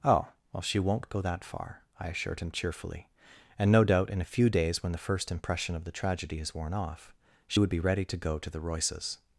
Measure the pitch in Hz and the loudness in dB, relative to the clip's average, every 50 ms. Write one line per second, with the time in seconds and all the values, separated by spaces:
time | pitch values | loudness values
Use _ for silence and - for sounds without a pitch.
0 | - 143 113 76 - - _ _ _ _ - 98 92 - - 104 90 95 104 127 | 6 6 4 4 4 -2 _ _ _ _ -8 -6 -4 0 0 2 2 2 0 0
1 | - _ - 101 92 92 87 90 - - - - - 85 - - _ _ _ - | -2 _ -4 -2 -2 -2 -4 -4 -8 -10 -10 -10 -10 -10 -12 -16 _ _ _ -10
2 | - 85 85 - - - 82 - 87 82 - - - 87 80 - - 85 80 82 | -8 -6 -6 -6 -4 -6 -6 -4 -6 -6 -6 -4 -4 -4 -4 -6 -10 -10 -10 -10
3 | - _ _ _ _ - - - - _ - - 101 101 107 110 110 98 95 90 | -14 _ _ _ _ -20 -20 -20 -20 _ -4 2 6 8 8 8 8 8 6 4
4 | 95 - 101 95 82 - - - 120 117 104 90 80 82 85 - - 87 85 82 | 4 0 -2 -4 -4 -2 2 4 4 4 6 4 2 2 0 -2 -4 -4 -4 -4
5 | - - 98 92 - - 87 82 - - 90 87 - - 85 80 85 87 - - | -2 -2 -2 -2 -2 -6 -6 -6 -2 -4 -2 -2 -2 -4 -6 -6 -6 -8 -8 -4
6 | - 95 92 90 - 78 80 78 78 - - 80 80 80 90 104 92 78 78 - | -2 -2 -2 -2 -4 -6 -6 -6 -6 -8 -6 -6 -6 -4 -4 -4 -4 -6 -8 -12
7 | - - - _ _ _ _ _ _ _ - 104 104 90 90 82 82 92 95 98 | -16 -20 -20 _ _ _ _ _ _ _ 2 2 4 4 2 0 2 2 2 2
8 | 95 - - 87 - 82 78 76 - 85 - 80 80 85 82 80 - - - - | 0 -4 -6 -4 -2 -2 -4 -2 -6 -8 -8 -6 -4 -4 -2 -2 -2 -4 -4 -6
9 | - - - - _ _ _ | -10 -10 -10 -12 _ _ _